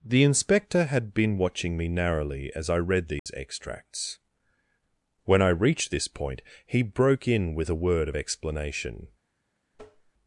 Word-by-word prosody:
The 125 Hz, +3 st, +5 dB
Inspector 175 Hz, +6 st, +4 dB
had 125 Hz, -8 st, -2 dB
been 110 Hz, -1 st, +2 dB
watching 90 Hz, -2 st, -1 dB
me 85 Hz, 0 st, -3 dB
narrowly 75 Hz, -6 st, -2 dB
as 80 Hz, +2 st, -6 dB
I 85 Hz, -, +2 dB
read 90 Hz, 0 st, +1 dB
these 75 Hz, -2 st, -7 dB
extracts. -, -, -8 dB, 1.1 s
When 95 Hz, 0 st, +6 dB
I 95 Hz, -, +6 dB
reached 120 Hz, -, +2 dB
this -, -, -1 dB
point, 70 Hz, -3 st, -8 dB, 0.2 s
he 120 Hz, -, +1 dB
broke 125 Hz, +4 st, +2 dB
in 100 Hz, -9 st, +1 dB
with 80 Hz, +2 st, -4 dB
a 85 Hz, -, 0 dB
word 85 Hz, -1 st, +1 dB
of -, -, -4 dB
explanation. 75 Hz, -2 st, -5 dB
90 Hz, 145 wpm, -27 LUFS, 80-125 Hz, 1.1 s, When